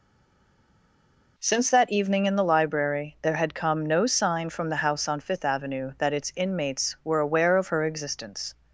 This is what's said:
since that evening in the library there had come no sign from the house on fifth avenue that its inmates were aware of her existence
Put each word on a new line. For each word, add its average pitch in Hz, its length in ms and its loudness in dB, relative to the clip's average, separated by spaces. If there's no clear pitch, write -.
since 233 300 0
that 247 220 6
evening 196 340 2
in 196 100 2
the 196 80 2
library 151 760 2
there 156 140 0
had 160 180 -2
come 156 320 0
no 165 220 2
sign 165 420 0
from 165 200 -6
the 151 120 -2
house 147 260 0
on 147 120 -2
fifth - 260 -6
avenue 135 540 -4
that 147 140 2
its 147 220 -4
inmates 175 680 -4
were 160 160 0
aware 160 380 4
of 185 100 0
her 156 180 -2
existence 147 720 -8